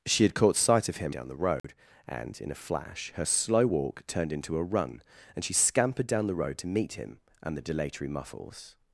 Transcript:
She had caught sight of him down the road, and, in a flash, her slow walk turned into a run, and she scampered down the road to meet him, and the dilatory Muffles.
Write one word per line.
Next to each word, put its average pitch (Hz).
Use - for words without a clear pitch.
She -
had 101
caught 104
sight 117
of -
him 78
down 64
the 65
road, 82
and, 60
in 62
a -
flash, -
her 80
slow 113
walk 76
turned 82
into 76
a 82
run, 87
and 78
she -
scampered 127
down 107
the 95
road 69
to -
meet 101
him, 53
and 80
the 69
dilatory 73
Muffles. -